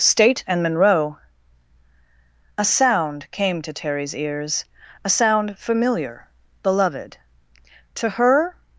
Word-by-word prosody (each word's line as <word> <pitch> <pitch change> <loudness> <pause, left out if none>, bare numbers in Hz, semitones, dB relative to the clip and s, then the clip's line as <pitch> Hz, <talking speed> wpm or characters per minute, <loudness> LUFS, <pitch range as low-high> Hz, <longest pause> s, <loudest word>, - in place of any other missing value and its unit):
State 235 +3 +5
and 175 -2 0
Monroe. 165 -2 +2 1.4
A 210 - 0
sound 165 - +2
came 185 -3 -2
to 155 0 -9
Terry's 145 -1 -5
ears. 150 +1 -4 0.4
A 195 - +3
sound 210 -1 +2
familiar, 230 - -2 0.4
beloved. 190 -1 -1 0.8
To 225 - -2
her 270 - +2
190 Hz, 105 wpm, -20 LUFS, 155-225 Hz, 1.4 s, State